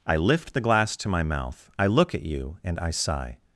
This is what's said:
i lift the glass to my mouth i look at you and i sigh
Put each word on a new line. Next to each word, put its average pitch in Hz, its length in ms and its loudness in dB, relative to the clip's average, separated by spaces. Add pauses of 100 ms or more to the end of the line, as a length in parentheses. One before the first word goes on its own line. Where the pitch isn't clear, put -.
i 80 120 2
lift 117 360 2
the 135 80 -2
glass 110 360 2
to - 120 -6
my 90 120 0
mouth 73 560 -6
i 98 80 2
look 131 300 4
at - 80 -6
you 71 400 -6
and 85 160 -4
i 85 100 -4
sigh 69 480 -4 (180)